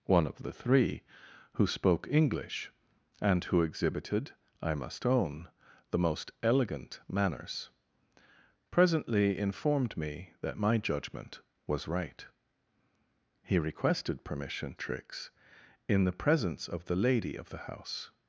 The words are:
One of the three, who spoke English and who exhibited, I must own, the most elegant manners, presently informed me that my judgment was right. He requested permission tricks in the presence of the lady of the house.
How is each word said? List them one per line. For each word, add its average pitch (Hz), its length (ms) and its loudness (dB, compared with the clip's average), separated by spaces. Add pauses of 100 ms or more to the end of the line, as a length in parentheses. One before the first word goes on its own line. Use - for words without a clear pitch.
One 87 220 6
of - 160 -8
the - 100 -6
three, 120 500 2 (500)
who 101 140 4
spoke - 420 2
English 127 640 0 (500)
and 92 220 2
who 90 180 4
exhibited, 82 680 -2 (300)
I 82 120 0
must 67 320 -6
own, 87 440 0 (420)
the - 80 2
most 82 320 0 (100)
elegant 113 680 0
manners, - 640 -2 (1000)
presently 120 640 4
informed 127 600 0
me 76 440 -6
that 71 160 -4
my 104 200 2
judgment - 640 -4 (260)
was 76 200 -2
right. 82 380 -4 (1160)
He 92 160 2
requested 78 640 -2
permission 71 520 -6
tricks - 560 -10 (560)
in 98 180 4
the 92 60 4
presence 123 560 0
of 85 180 -6
the 87 100 0
lady 104 400 0
of - 140 -10
the - 200 -12
house. - 420 -12 (180)